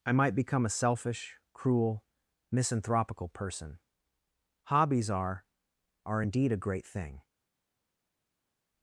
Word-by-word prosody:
I 120 - +1
might 135 +1 +5
become 130 -1 +1
a - - 0
selfish, 120 +1 -1 0.2
cruel, 115 -4 +1 0.5
misanthropical 115 -4 0
person. 85 -4 -8 0.9
Hobbies 140 -7 +3
are 95 -1 -3 0.6
are 110 +1 -1
indeed 125 +4 +2
a - - +1
great 95 0 -4
thing." 75 -9 -10
110 Hz, 100 wpm, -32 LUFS, 95-125 Hz, 0.9 s, might